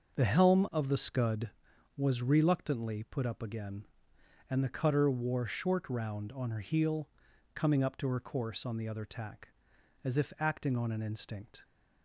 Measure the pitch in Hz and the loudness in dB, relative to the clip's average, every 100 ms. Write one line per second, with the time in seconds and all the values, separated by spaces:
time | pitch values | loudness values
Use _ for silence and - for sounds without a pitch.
0 | _ - 113 131 185 190 196 156 139 139 | _ 0 2 6 8 6 4 0 0 0
1 | - 131 117 110 110 _ _ _ _ - | 0 0 0 0 -6 _ _ _ _ -2
2 | 139 123 123 151 156 180 - 123 113 107 | 0 0 4 4 4 2 0 -2 -2 -4
3 | 107 - 123 110 110 110 101 101 101 _ | -6 -4 -2 -4 -6 -6 -6 -8 -12 _
4 | _ _ - - _ 131 131 - 156 143 | _ _ -20 -20 _ -2 -2 0 2 4
5 | 147 123 123 123 117 - 185 185 - 120 | 2 2 0 -2 -2 -4 -2 -2 -2 -4
6 | 110 104 104 131 120 113 98 156 156 156 | -2 -4 -6 -6 -4 -4 -2 0 2 -2
7 | 147 _ _ _ _ - 156 143 135 - | -6 _ _ _ _ 0 2 4 2 0
8 | 135 127 - 139 113 107 127 113 110 110 | -2 -2 -4 -4 -4 -6 -6 -4 -4 -6
9 | 107 - 107 - - _ _ _ _ _ | -8 -8 -10 -12 -20 _ _ _ _ _
10 | 135 127 143 - 156 - 143 123 117 110 | -2 0 -2 -2 -2 0 -2 0 0 -2
11 | 110 110 - 104 107 - - _ _ _ | -4 -6 -6 -10 -10 -20 -20 _ _ _